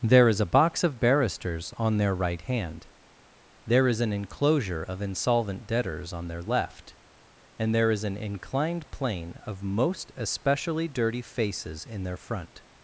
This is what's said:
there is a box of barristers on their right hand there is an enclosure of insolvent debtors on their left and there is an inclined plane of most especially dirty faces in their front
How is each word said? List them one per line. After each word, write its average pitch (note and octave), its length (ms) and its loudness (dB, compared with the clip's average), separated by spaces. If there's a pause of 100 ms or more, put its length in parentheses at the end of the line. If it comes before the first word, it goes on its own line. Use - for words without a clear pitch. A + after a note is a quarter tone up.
there A#2+ 240 8
is G#2+ 140 4
a G2 60 2
box D3 360 4
of C#3 160 0
barristers A2+ 800 0
on A2 200 2
their G2+ 160 2
right F2 280 -2
hand E2+ 440 -4 (800)
there B2+ 220 6
is A2+ 120 2
an A2 140 0
enclosure G2+ 720 0
of F#2 200 -6
insolvent G2+ 680 0
debtors F2 460 -2
on E2+ 140 -6
their E2+ 160 -6
left G#2+ 520 -4 (640)
and A2 160 0
there A2+ 180 4
is G#2 120 0
an G2+ 140 -4
inclined C3+ 760 -4
plane F2+ 440 -4 (120)
of G2 160 -8
most A2+ 540 0
especially D#3 720 -2
dirty B2 320 0
faces F#2+ 640 -4
in G#2+ 180 -8
their F2+ 140 -4
front - 440 -8 (220)